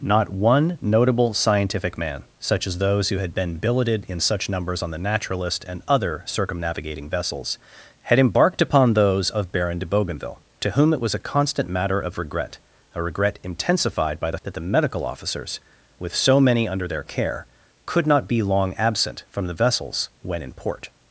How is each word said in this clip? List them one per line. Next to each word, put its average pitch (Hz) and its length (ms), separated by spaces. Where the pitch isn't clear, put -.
Not 104 300
one 135 480
notable 117 540
scientific 101 600
man, 78 280
such - 260
as 90 140
those 98 300
who 95 100
had 90 160
been 90 220
billeted 113 500
in 90 120
such - 300
numbers 90 320
on 87 80
the 80 80
Naturalist 92 720
and 87 200
other 98 380
circumnavigating 82 840
vessels, 78 520
had 120 140
embarked 131 460
upon 131 320
those 98 340
of 98 220
Baron 87 260
de 85 80
Bougainville, 82 560
to 101 100
whom 143 200
it 156 100
was 117 120
a - 60
constant - 500
matter 95 300
of 90 180
regret, 78 400
a 85 80
regret 98 400
intensified 85 760
by 82 120
the 78 120
that - 140
the 85 60
medical 98 440
officers, 65 560
with 87 160
so 135 260
many 120 260
under 92 200
their 78 160
care, 80 420
could 160 220
not 139 200
be 117 140
long 98 320
absent 107 560
from 95 160
the 87 100
vessels 98 540
when 87 180
in 65 120
port. - 360